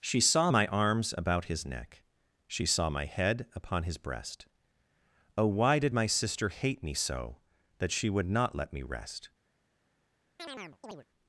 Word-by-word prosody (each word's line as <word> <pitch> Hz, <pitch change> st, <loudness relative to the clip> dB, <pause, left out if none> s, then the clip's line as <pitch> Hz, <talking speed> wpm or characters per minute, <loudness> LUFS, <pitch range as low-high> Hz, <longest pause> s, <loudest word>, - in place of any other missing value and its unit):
She 125 Hz, -, 0 dB
saw 160 Hz, +9 st, +7 dB
my 110 Hz, -10 st, +5 dB
arms 105 Hz, +2 st, +1 dB
about 90 Hz, 0 st, -1 dB
his 85 Hz, -2 st, -4 dB
neck, 65 Hz, -2 st, -12 dB, 0.4 s
She -, -, -3 dB
saw 80 Hz, -2 st, +3 dB
my 70 Hz, -1 st, -3 dB
head 110 Hz, -, -1 dB
upon 90 Hz, -1 st, -4 dB
his 85 Hz, -2 st, -5 dB
breast -, -, -10 dB, 0.9 s
Oh, 110 Hz, 0 st, +4 dB
why 120 Hz, +9 st, +4 dB
did 145 Hz, -2 st, +1 dB
my 115 Hz, -2 st, +2 dB
sister 110 Hz, 0 st, +1 dB
hate 135 Hz, +6 st, -3 dB
me 75 Hz, -3 st, -6 dB
so 65 Hz, -1 st, -3 dB, 0.4 s
That -, -, -2 dB
she 110 Hz, -, +1 dB
would 100 Hz, -3 st, 0 dB
not 115 Hz, -6 st, +1 dB
let 75 Hz, +2 st, -6 dB
me 70 Hz, -, -8 dB
rest? 60 Hz, -, -10 dB
100 Hz, 155 wpm, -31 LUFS, 80-115 Hz, 0.9 s, saw